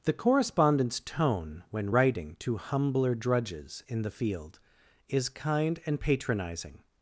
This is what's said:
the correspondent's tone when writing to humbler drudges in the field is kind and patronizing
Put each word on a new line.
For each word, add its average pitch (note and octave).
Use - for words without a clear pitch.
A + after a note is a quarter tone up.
the D#3
correspondent's D3+
tone F2+
when G2+
writing A2
to A#2+
humbler C3
drudges A2+
in A#2
the G#2+
field F#2
is C3
kind D#3
and D3
patronizing F#2